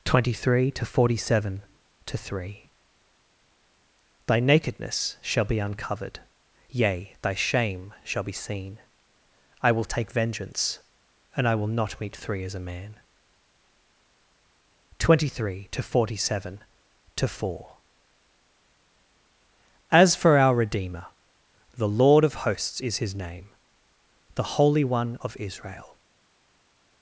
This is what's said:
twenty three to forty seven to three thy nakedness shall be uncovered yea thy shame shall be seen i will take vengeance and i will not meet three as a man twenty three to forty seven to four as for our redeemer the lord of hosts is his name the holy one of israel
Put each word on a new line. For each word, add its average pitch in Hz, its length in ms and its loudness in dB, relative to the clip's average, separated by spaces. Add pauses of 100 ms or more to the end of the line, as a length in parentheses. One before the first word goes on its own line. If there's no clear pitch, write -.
twenty 123 380 2
three 127 300 2
to - 140 -6
forty 120 380 2
seven 104 380 0 (440)
to - 120 -6
three 98 540 -10 (1600)
thy 117 140 2
nakedness - 800 0
shall - 240 -2
be 110 140 -2
uncovered 104 600 -6 (500)
yea 98 520 -2
thy 98 120 0
shame 98 600 -2 (100)
shall - 200 -6
be 107 100 -6
seen 98 460 -10 (840)
i 123 100 4
will 113 140 0
take - 260 -4
vengeance 113 680 -4 (580)
and 123 100 0
i 113 80 2
will 107 140 -2
not 113 320 -4
meet 104 120 -8
three 95 300 -6
as 92 120 -8
a 95 40 -8
man 92 400 -12 (2000)
twenty 156 380 4
three 101 340 -6
to - 100 -4
forty 110 380 0
seven 101 400 -4 (560)
to 131 140 -2
four - 480 -8 (2250)
as 175 240 8
for 156 220 6
our 135 180 6
redeemer 95 500 -2 (720)
the 113 100 0
lord 139 380 8
of 139 80 0
hosts - 480 -4
is 123 160 -4
his 101 180 -6
name 90 360 -10 (840)
the - 240 -4
holy 147 240 6
one 120 380 -2
of - 160 -8
israel 95 600 -12 (1040)